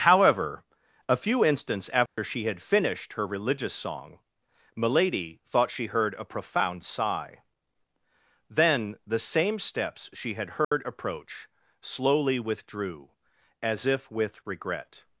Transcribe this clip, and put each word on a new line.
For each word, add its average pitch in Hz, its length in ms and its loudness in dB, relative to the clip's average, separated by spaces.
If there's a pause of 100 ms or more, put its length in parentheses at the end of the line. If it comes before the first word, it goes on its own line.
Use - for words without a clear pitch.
However, 151 600 6 (440)
a 127 80 6
few 233 300 2
instants 127 480 0
after 123 300 2
she 110 220 -4
had 101 140 -2
finished 170 540 0
her 104 140 -2
religious 107 480 -2
song, 76 420 -8 (580)
Milady 117 720 0
thought 120 240 2
she - 160 -6
heard 107 300 -2
a 107 100 -10
profound 92 580 -4
sigh. 85 600 -4 (1040)
Then 120 460 2 (100)
the 110 140 0
same 196 400 0
steps - 520 -6
she - 220 -8
had 101 240 -8
heard 147 300 0
approach 92 600 -8 (340)
slowly 135 580 2
withdrew, 104 720 -6 (500)
as 110 240 -2
if 135 260 0
with 110 320 -2
regret. 90 600 -8 (160)